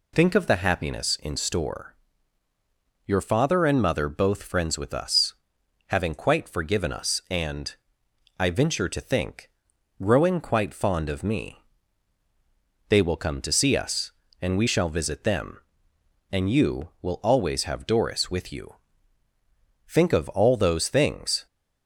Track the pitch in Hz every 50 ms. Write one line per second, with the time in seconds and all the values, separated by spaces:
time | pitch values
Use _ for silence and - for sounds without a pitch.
0 | _ _ - 151 165 180 - 208 170 - 110 90 - 95 87 - - 71 64 58
1 | - - - - - 76 71 69 - - - 90 76 58 - - - - _ _
2 | _ _ _ _ _ _ _ _ _ _ _ _ _ _ _ _ _ _ _ _
3 | _ - 98 95 - - 110 110 131 143 180 170 170 147 139 131 101 87 78 80
4 | 76 73 71 - 98 98 101 - - - - 90 85 80 76 78 71 - - 62
5 | - - - - - - - _ _ _ _ _ _ _ _ _ _ _ - 95
6 | 87 82 76 - - 135 151 165 - - - 90 82 76 101 107 90 73 62 -
7 | - - - - _ _ 92 87 80 76 71 73 71 - - _ _ _ _ _
8 | _ _ _ _ _ _ _ - 92 90 87 110 147 165 - - - - - 135
9 | - - 135 117 69 52 - - - _ _ _ _ _ _ _ _ _ _ _
10 | 95 101 117 139 165 180 185 170 - - - 110 107 76 - - - 104 92 82
11 | 78 73 73 69 - 101 110 82 55 - - _ _ _ _ _ _ _ _ _
12 | _ _ _ _ _ _ _ _ _ _ _ _ _ _ _ _ _ _ 107 104
13 | 92 82 80 - - 82 73 69 - 80 - - - 143 113 73 - - - -
14 | - - _ _ _ _ _ _ - 92 92 95 113 120 - - 90 82 76 85
15 | 76 76 73 - - 113 101 71 53 50 50 - _ _ _ _ _ _ _ _
16 | _ _ _ _ _ _ - 95 92 98 117 151 120 76 62 64 - - _ _
17 | - 90 87 - - 107 127 135 95 78 67 65 - - 69 65 - - 110 117
18 | 90 57 - - - - 90 90 - - 73 62 50 - - _ _ _ _ _
19 | _ _ _ _ _ _ _ _ _ _ _ _ _ _ _ _ _ _ - 170
20 | 175 175 - 85 71 67 - 95 104 120 127 107 104 87 82 80 - - - 131
21 | 151 92 53 - - - - - - _ _ _ _ _ _ _ _